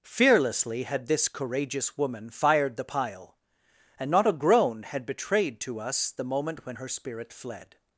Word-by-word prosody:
Fearlessly 130 Hz, -, +4 dB
had 130 Hz, -3 st, -5 dB
this 155 Hz, 0 st, +3 dB
courageous 135 Hz, 0 st, -4 dB
woman 120 Hz, -6 st, -4 dB
fired 145 Hz, 0 st, +2 dB
the -, -, -4 dB
pile, -, -, -6 dB, 0.6 s
and 130 Hz, +1 st, -5 dB
not 190 Hz, +6 st, +5 dB
a 215 Hz, -, +4 dB
groan 150 Hz, -, +3 dB
had 140 Hz, 0 st, -7 dB
betrayed 140 Hz, -, -1 dB
to 125 Hz, -4 st, -6 dB
us 125 Hz, +5 st, -1 dB
the -, -, -7 dB
moment 140 Hz, +2 st, -4 dB
when 125 Hz, -2 st, -10 dB
her 130 Hz, +2 st, -11 dB
spirit 115 Hz, -3 st, -7 dB
fled. -, -, -13 dB
135 Hz, 165 wpm, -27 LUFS, 125-150 Hz, 0.6 s, not